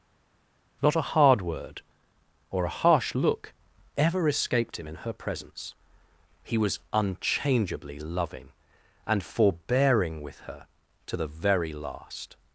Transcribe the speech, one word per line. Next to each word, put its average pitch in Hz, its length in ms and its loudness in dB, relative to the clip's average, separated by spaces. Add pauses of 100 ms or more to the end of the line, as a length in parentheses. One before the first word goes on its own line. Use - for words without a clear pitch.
(800)
Not 147 140 4
a 156 60 2
hard 139 400 6
word 76 400 -6 (680)
or 90 160 0
a 85 40 -2
harsh 160 440 2
look - 400 -2 (440)
ever 165 300 2
escaped - 520 -2
him 78 80 -8
in 78 80 -8
her 113 180 -6
presence; - 640 -8 (680)
he - 160 -2
was 107 220 0 (120)
unchangeably 98 1040 -2
loving 78 520 -6 (560)
and 104 180 0
forbearing 104 1000 2
with 71 180 -12
her 71 260 -14 (400)
to - 100 -4
the 82 100 -2
very 82 460 0
last. 69 640 -12 (180)